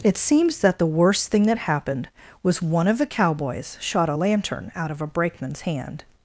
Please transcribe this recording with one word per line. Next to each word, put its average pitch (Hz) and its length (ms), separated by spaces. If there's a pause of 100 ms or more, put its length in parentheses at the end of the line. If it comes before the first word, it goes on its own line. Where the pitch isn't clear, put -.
It 196 140
seems 320 440
that 185 180
the 170 80
worst 170 420
thing 208 160
that 226 140
happened 147 480 (340)
was 180 180
one 165 280
of 220 100
the 285 80
cowboys 156 760
shot 165 300
a 147 60
lantern 196 640
out 160 160
of 147 80
a 156 80
brakeman's 160 540
hand. 151 420 (200)